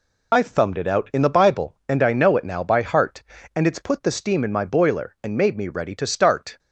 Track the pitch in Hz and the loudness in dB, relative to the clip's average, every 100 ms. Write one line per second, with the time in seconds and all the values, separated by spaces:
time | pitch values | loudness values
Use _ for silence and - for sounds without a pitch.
0 | _ _ _ 247 - - 104 95 90 101 | _ _ _ 0 2 0 0 0 -2 -2
1 | - 135 143 156 196 123 76 _ - 139 | -2 0 2 4 4 2 -8 _ -4 0
2 | 123 120 175 123 95 90 90 113 110 160 | 0 2 2 2 -2 -8 0 0 2 0
3 | 110 - _ - - - 160 - - 277 | 0 -6 _ -20 -10 -2 -2 -2 -6 -4
4 | - - - 185 113 104 95 151 170 107 | -2 -4 -4 -2 -2 -2 -2 2 2 0
5 | - _ 107 107 202 107 95 87 85 101 | -8 _ -6 -2 -2 -2 -6 -6 -8 -8
6 | 135 - 180 98 - - _ | -8 2 2 2 -8 -20 _